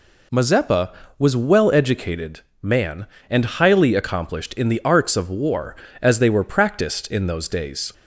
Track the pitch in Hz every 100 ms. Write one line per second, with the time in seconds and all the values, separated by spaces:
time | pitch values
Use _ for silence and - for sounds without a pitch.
0 | _ _ _ 120 123 208 - 92 92 -
1 | - _ 139 127 127 208 214 147 131 131
2 | - 82 80 78 _ _ 98 123 90 78
3 | 107 - _ 120 117 - 175 196 143 98
4 | - 92 80 80 - - 117 113 139 170
5 | - - 87 95 151 92 71 - - -
6 | 127 117 120 104 92 - 208 - 78 -
7 | - 104 92 82 80 90 73 67 - -